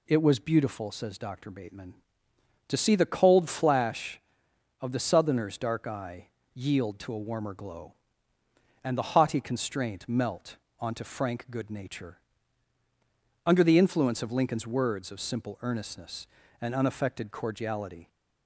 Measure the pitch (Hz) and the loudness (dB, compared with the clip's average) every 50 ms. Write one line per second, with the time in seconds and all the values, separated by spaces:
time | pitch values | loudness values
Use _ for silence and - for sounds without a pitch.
0 | _ - 156 156 160 151 139 - - 156 160 156 139 120 - - 110 101 - - | _ 2 2 6 6 6 4 4 2 4 4 4 4 4 -2 -6 -8 -8 -8 -8
1 | 120 107 95 - 120 101 92 - - 107 92 101 92 85 90 98 92 92 - _ | -8 -10 -8 -8 -10 -10 -10 -10 -14 -16 -14 -14 -14 -14 -14 -14 -16 -16 -18 _
2 | _ _ _ _ _ _ _ _ _ _ _ _ _ - - - - - 214 180 | _ _ _ _ _ _ _ _ _ _ _ _ _ -4 -4 0 4 4 4 4
3 | 175 - - - - 185 185 190 170 151 - - - 156 139 131 120 113 110 - | 4 0 4 6 8 8 8 8 6 2 -4 2 4 4 4 4 2 0 -4 -8
4 | - - - - _ _ _ _ _ _ _ _ _ _ _ _ - 127 127 123 | -12 -12 -14 -16 _ _ _ _ _ _ _ _ _ _ _ _ -8 -6 -4 -4
5 | - - 180 165 160 151 135 120 110 98 - - - 117 113 110 - 120 107 101 | 0 4 4 4 6 4 0 0 -2 -4 -6 -6 -4 -4 -4 -4 -4 -8 -10 -8
6 | 95 90 90 90 - _ _ _ _ _ _ 131 123 143 143 135 123 107 101 98 | -10 -10 -12 -14 -18 _ _ _ _ _ _ -6 -2 0 2 2 0 -2 -4 -8
7 | - - 117 107 104 107 117 113 104 101 98 95 104 98 85 82 80 - _ _ | -10 -8 -8 -6 -6 -6 -6 -4 -6 -6 -8 -10 -10 -10 -10 -12 -14 -16 _ _
8 | _ _ _ _ _ _ _ _ _ _ _ _ _ _ _ _ - 131 127 123 | _ _ _ _ _ _ _ _ _ _ _ _ _ _ _ _ -6 -4 -2 -2
9 | 117 - - 170 156 147 - 139 - - 123 113 - - - 143 127 113 101 87 | -4 4 6 6 6 6 4 -2 -2 -2 -4 -4 -4 -6 -4 -4 -4 -4 -4 -8
10 | - - 117 123 123 113 92 - _ - - _ _ _ _ _ 117 113 113 - | -6 0 0 2 2 0 -4 -8 _ -20 -20 _ _ _ _ _ -6 -6 -6 -6
11 | 113 - - - 143 123 120 113 - - 120 117 107 107 107 104 95 90 - - | -10 -12 -6 -4 -4 -2 -2 -6 -10 -10 -8 -10 -8 -8 -10 -10 -10 -12 -14 -14
12 | 95 85 85 _ _ _ _ _ _ _ _ _ _ _ _ _ _ _ _ _ | -14 -16 -18 _ _ _ _ _ _ _ _ _ _ _ _ _ _ _ _ _
13 | _ _ _ _ _ _ _ _ _ 170 170 180 175 165 165 170 196 180 - 170 | _ _ _ _ _ _ _ _ _ 2 4 6 6 6 8 6 6 4 4 2
14 | 143 123 113 - 127 107 120 131 131 127 123 113 - 113 117 135 131 120 107 95 | 2 2 0 -2 -6 -4 -2 -2 0 0 -2 -6 -4 -4 -2 -2 -2 -2 -2 -6
15 | 92 - 101 98 - - 135 117 - 107 98 _ - 123 120 113 101 - - - | -8 -12 -12 -10 -8 -6 -6 -6 -6 -8 -12 _ -6 -4 -4 -4 -6 -10 -14 -16
16 | 85 - - - - _ _ _ _ _ _ _ 120 120 123 135 131 131 - - | -16 -16 -16 -16 -16 _ _ _ _ _ _ _ -6 -4 -2 0 0 0 0 -2
17 | 143 127 _ - 113 104 - - - 113 104 - 117 110 110 104 101 92 87 85 | -4 -4 _ -6 -10 -10 -8 -6 -6 -6 -4 -4 -6 -4 -4 -6 -6 -8 -12 -16
18 | 82 _ _ _ _ _ _ _ _ | -18 _ _ _ _ _ _ _ _